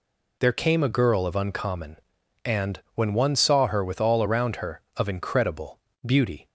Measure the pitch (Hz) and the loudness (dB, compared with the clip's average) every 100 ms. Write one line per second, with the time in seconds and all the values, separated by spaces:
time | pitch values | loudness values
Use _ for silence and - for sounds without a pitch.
0 | _ _ _ _ 127 - 160 165 143 117 | _ _ _ _ 0 2 0 2 0 2
1 | 123 104 90 98 101 - 104 90 76 78 | 2 2 0 -2 -4 -4 -6 -6 -8 -14
2 | _ _ _ _ 127 107 98 95 _ - | _ _ _ _ -4 -2 -2 -6 _ -2
3 | 110 104 139 143 - 143 123 104 92 90 | 0 2 0 2 2 4 2 0 -2 -2
4 | 110 117 104 113 123 101 87 78 _ - | 2 2 2 0 -2 -4 -8 -10 _ -4
5 | 104 90 - 131 104 80 76 - _ _ | -4 -4 -2 0 0 -2 -12 -14 _ _
6 | 117 135 107 76 _ | 0 2 2 -4 _